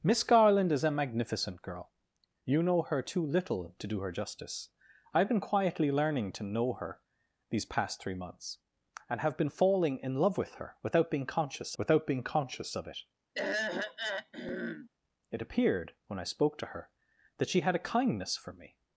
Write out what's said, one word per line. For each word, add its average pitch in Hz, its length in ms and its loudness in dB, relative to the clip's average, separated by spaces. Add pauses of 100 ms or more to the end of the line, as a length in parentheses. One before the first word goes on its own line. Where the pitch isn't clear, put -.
Miss 220 200 4
Garland 202 480 6
is 143 120 2
a 156 60 4
magnificent 113 720 -2
girl; 87 300 -10 (520)
you 147 200 2
know 175 180 2
her 139 220 -2
too - 200 -2
little 139 540 -2
to - 80 -8
do 101 140 -2
her 95 120 -4
justice. - 580 -8 (440)
I 160 60 4
have 202 80 4
been 220 120 2
quietly 185 520 0
learning 139 420 0
to - 100 -10
know 113 300 0
her, - 280 -8 (500)
these 110 160 -2
past - 340 -4
three 95 140 -4
months, 90 420 -10 (540)
and 120 100 -2
have 151 160 -2
been 151 140 0
falling 180 480 2
in 131 160 -4
love 170 240 2
with - 160 -4
her - 260 -12
without 165 300 2
being 139 160 0
conscious - 500 -2
without 156 320 4
being 135 160 0
conscious - 540 -2
of 85 100 -4
it. - 120 -10 (2250)
It - 120 -6
appeared, 113 540 0 (120)
when 98 140 -6
I - 120 -6
spoke 151 260 2
to - 80 -8
her, - 220 -12 (480)
that 127 120 -2
she 180 120 2
had 175 140 0
a - 140 -4
kindness 202 480 0
for - 160 -12
me. 87 240 -20 (200)